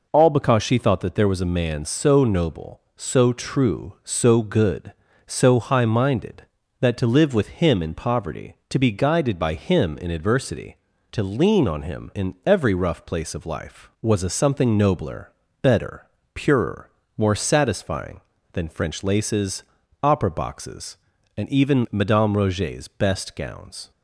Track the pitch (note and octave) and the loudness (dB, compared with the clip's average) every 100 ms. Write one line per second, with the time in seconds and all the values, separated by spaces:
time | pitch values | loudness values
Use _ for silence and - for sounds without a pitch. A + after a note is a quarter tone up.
0 | _ D3 D#3+ C#3+ - A2 - B2 A2+ F#2+ | _ 4 4 4 2 2 2 0 2 0
1 | F#2 - G2+ F#2 F2+ F2 E2 D2 D2 - | -2 0 0 2 -2 -2 -2 -4 -6 -2
2 | D3 C#3+ B2+ F#2 E2 C#2+ - - _ _ | 4 4 4 2 -2 -6 -18 -20 _ _
3 | - C3+ B2 A#2+ - C#3+ B2+ C2+ E2+ - | -2 2 2 0 -4 0 0 0 -8 -16
4 | - - A#2+ A#2 G#2+ A2 G#2+ D2+ - _ | -10 2 4 4 2 2 2 0 -12 _
5 | _ _ - - B2+ B2 - C3 A#2 A2 | _ _ -12 2 4 4 2 0 2 2
6 | C3+ A#2+ - - _ _ _ _ B2 A#2+ | 0 -2 -6 -18 _ _ _ _ -2 0
7 | A#2+ C3 D#3+ A#2 - - E3+ G#2 D#2+ D#2+ | 2 4 4 2 -2 0 2 2 -2 -6
8 | A#2+ A#2+ E2+ G#1+ G1+ - _ C3 B2+ G2 | -4 -4 -4 -12 -14 -20 _ 0 0 0
9 | C#3 E3+ C3 F2 E2 D#2+ - F3+ F#2 C#2+ | 0 0 0 -2 -4 -4 0 0 2 -2
10 | F2 E2+ F2+ B2+ - C2+ G1+ - _ _ | -6 -4 0 -2 -2 -12 -12 -20 _ _
11 | _ - G2 A2 F#3+ G#3+ A2+ D2+ D2+ B1+ | _ -6 -4 0 2 4 2 -2 -8 -10
12 | A#1 G2+ F#2 - - G3 C3 F2+ F2+ - | -10 -6 -6 -4 0 2 2 2 0 -4
13 | - E2+ D#2+ D#2+ D#2+ D2+ - - - _ | -6 -6 -6 -10 -8 -8 -10 -20 -20 _
14 | A2+ G#2 F2+ - D3 C3+ B2+ G#2 G2+ E2 | 0 0 0 0 0 2 2 4 2 2
15 | D2 A#1 - _ _ _ C3+ G#2 - - | -4 -12 -16 _ _ _ 2 2 0 -14
16 | _ _ _ - - C3+ C#2+ G1+ - _ | _ _ _ -6 2 2 0 -6 -18 _
17 | _ - G#2+ G#2 - D3+ B2+ F#2+ - C#2+ | _ -2 0 0 2 2 2 -2 -6 -8
18 | G1+ - _ _ _ - D#2+ - E2+ - | -8 -16 _ _ _ -8 -8 -6 -6 -4
19 | F#2+ G#2 - G#2+ G2 - _ _ _ _ | -2 -2 0 -2 -4 -6 _ _ _ _
20 | C#3+ D3+ G2+ D#2 A#1+ - - - - - | -2 0 0 -2 -8 -10 -16 -14 -16 -18
21 | _ _ _ - G#2 C#3 C#3 C3+ A#2 G2+ | _ _ _ -10 -2 0 2 2 0 -2
22 | G2+ G#2+ G#2+ G2+ G2 F2+ E2 B1+ - _ | 2 2 2 2 0 0 -4 -6 -16 _
23 | G2+ F#2+ - - C2 F2+ F2+ - - _ | -2 -2 -6 -10 -10 -12 -18 -18 -20 _